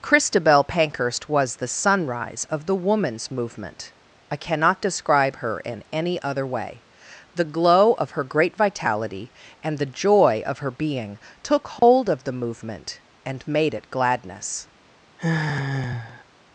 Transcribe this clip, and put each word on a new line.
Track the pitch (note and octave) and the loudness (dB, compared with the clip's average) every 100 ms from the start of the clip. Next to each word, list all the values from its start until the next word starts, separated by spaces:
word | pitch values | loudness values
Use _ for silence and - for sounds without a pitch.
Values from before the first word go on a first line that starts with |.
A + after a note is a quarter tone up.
Christabel | - D4 - A3 D#3+ C#3+ | 2 2 4 2 6 6
Pankhurst | - F3 D#3 - B2 - - | 4 0 0 0 -4 -4 -2
was | D3 C3 - | 0 0 -4
the | B2+ | -8
sunrise | - G3+ G3 D3+ A#2+ G2 - - | -2 0 2 0 -6 -8 -10 -6
of | D#3 | -6
the | D#3+ | -4
woman's | F#3+ F3+ G#3+ D#3+ A2+ - | -2 0 0 -2 -4 -8
movement, | C3 A#2 - F#2 - - _ _ _ _ | -6 -6 -6 -14 -14 -18 _ _ _ _
I | |
cannot | D3+ - D#3 D#3+ F#3+ | -10 -4 2 2 2
describe | G3 - - C#3+ C3+ C3+ | -2 -4 2 4 4 -2
her | A#2+ F#2+ | -6 -4
in | - G#2+ - | -6 -10 -8
any | D#3 F3 F3+ | -4 -4 -4
other | C#3 C#3 | -4 -4
way. | C3+ B2 F#2 A#2 _ _ - - - | -4 -6 -6 -12 _ _ -20 -20 -10
The | F3 | -4
glow | D#3+ D#3 F3 F3+ G#3+ | -2 2 6 8 6
of | - C#3 | 4 -2
her | - | -4
great | C3 D3+ F3 F#3+ | -2 2 2 2
vitality | G#3 - C#3 G#2+ A2 G2 A2+ - - - | 0 0 -2 -2 -4 -8 -12 -16 -20 -8
and | D#3 D3 | -6 -4
the | |
joy | C#3 B2 G3 G#3 D3+ A2 | -6 -2 4 6 6 4
of | - C#3 | -4 -6
her | C#3 | -6
being | B2 D#3 C3+ G#2 G2+ - - | -4 -4 -4 -6 -12 -18 -18
took | - C#4+ - | -2 -2 -2
hold | - A#3+ B3+ G#3 | 4 6 6 2
of | D3+ | -2
the | - | -4
movement | B2+ A#2+ A2+ A2+ F#2+ C2+ - _ _ | -6 -6 -6 -10 -10 -12 -16 _ _
and | C3+ C3+ - | -12 -10 -2
made | D3 D#3 | 0 0
it | A2 - | -2 -8
gladness. | C3 B2 B2+ F#2+ G2 - - - _ _ _ _ _ E3 D#3+ D3+ C#3+ C#3 C3+ C3 A#2 A2+ A#2 _ _ _ | -2 0 0 -4 -14 -10 -12 -14 _ _ _ _ _ -2 -2 -2 -4 -4 -4 -6 -8 -10 -20 _ _ _